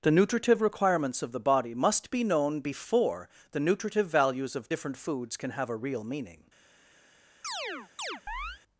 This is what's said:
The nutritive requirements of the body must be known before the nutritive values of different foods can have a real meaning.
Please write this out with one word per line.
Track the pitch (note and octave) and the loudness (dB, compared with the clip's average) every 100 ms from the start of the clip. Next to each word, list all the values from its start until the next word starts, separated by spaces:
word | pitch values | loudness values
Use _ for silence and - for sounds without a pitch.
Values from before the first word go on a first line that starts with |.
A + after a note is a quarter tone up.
The | D#3+ | 6
nutritive | D#3+ G3+ A#3 A#3+ G#3+ | 6 4 2 4 4
requirements | G#3+ - G3 F3 C3+ - | 4 2 2 4 0 -4
of | C3 | -6
the | B2 | -2
body | B2 C3+ A#2+ | 4 4 2
must | A#2 F3 G3+ - | 2 2 2 -2
be | B3 | -2
known | A3+ D#3+ C#3+ D3+ | 2 2 2 -2
before | C#3+ C3+ - A#3 E3+ F2+ F2 - _ | -6 -8 0 2 2 -2 -12 -20 _
the | D3 | -2
nutritive | D3+ G3+ G#3+ G#3+ F#3+ | 0 0 0 -2 2
values | D3+ C3+ C3 C3+ | 4 4 2 -4
of | C#3 A2+ | -6 -6
different | D#3+ D3 C3 | -6 -4 -6
foods | - C3+ A#2+ - | -4 -4 -6 -8
can | C#3 | -8
have | C#3 A#2+ | -6 -4
a | |
real | A2+ C3+ B2 | -4 -4 -4
meaning. | A2 C#3+ G#2 D#2+ _ _ _ _ _ _ _ _ _ _ - G#5 B4+ D#4 G3 - D5+ D4+ - A#5+ C6+ C6+ _ | -6 -8 -10 -16 _ _ _ _ _ _ _ _ _ _ -12 -10 -8 -10 -12 -14 -12 -12 -10 -8 -8 -12 _